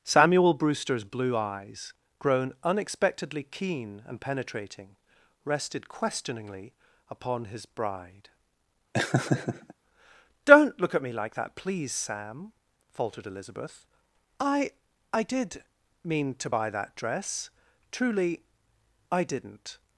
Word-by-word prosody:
Samuel 175 +3 +8
Brewster's 145 -6 0
blue 125 +4 -1
eyes, 100 -2 -6 0.3
grown 130 -1 +2
unexpectedly 180 -4 0
keen 135 - -6
and 120 -3 -12
penetrating, 100 -7 -7 0.5
rested 145 0 -3
questioningly 110 - -6 0.4
upon 125 -1 -5
his 110 +1 -12
bride. 95 -2 -8 2.2
"Don't 285 -6 +11
look 175 - 0
at - - +2
me 125 -2 -6
like 110 -1 -5
that - - -6
please, 175 - -4
Sam!" 110 - -6 0.4
faltered - - -5
Elizabeth. - - -11 0.6
"I 280 +1 +1 0.4
I 225 - +3
did 255 +2 -4 0.4
mean 150 -5 -1
to - - -6
buy 110 0 0
that 100 -2 -6
dress; 200 - -4 0.4
truly 195 -10 0 0.7
I 180 0 +2
didn't. 105 -9 -9
135 Hz, 105 wpm, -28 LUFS, 110-180 Hz, 2.2 s, Don't